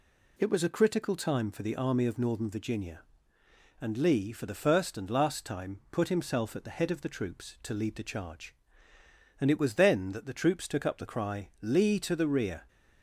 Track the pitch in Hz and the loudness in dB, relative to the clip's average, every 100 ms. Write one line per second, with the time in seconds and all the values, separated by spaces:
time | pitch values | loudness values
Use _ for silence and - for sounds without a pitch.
0 | _ _ _ _ 208 196 165 - 220 220 | _ _ _ _ 2 2 0 4 4 4
1 | - 190 - 135 107 - 107 113 131 127 | -2 -2 0 0 0 -2 -4 0 2 2
2 | 120 117 120 110 110 107 113 113 90 78 | 2 2 -2 0 -2 -4 -4 -4 -4 -12
3 | - _ _ _ _ _ _ _ 117 110 | -20 _ _ _ _ _ _ _ -6 0
4 | 170 123 98 110 101 98 147 170 175 113 | 4 4 0 -8 -10 -2 4 4 2 -8
5 | 95 123 147 - - 95 92 98 _ - | -2 2 0 -2 -8 -8 -8 -12 _ -2
6 | 170 180 - 127 110 104 113 - 170 165 | 0 0 0 -2 -2 -6 -12 -4 -2 -2
7 | - - 95 - - - - 107 110 - | -6 -6 -8 -8 -18 -16 -8 -4 -4 -4
8 | 107 110 87 80 - _ _ _ - - | -8 -8 -8 -12 -18 _ _ _ -20 -20
9 | - _ _ _ 139 151 139 - 196 120 | -20 _ _ _ 2 2 2 6 6 6
10 | 95 107 135 - 165 185 - 147 - - | -2 -6 -8 2 2 2 -4 -2 -2 -4
11 | 147 123 101 101 92 _ 104 151 208 208 | -6 -4 -4 -4 -8 _ 2 4 4 2
12 | - 165 156 139 104 80 - _ _ _ | -2 0 2 2 0 -4 -14 _ _ _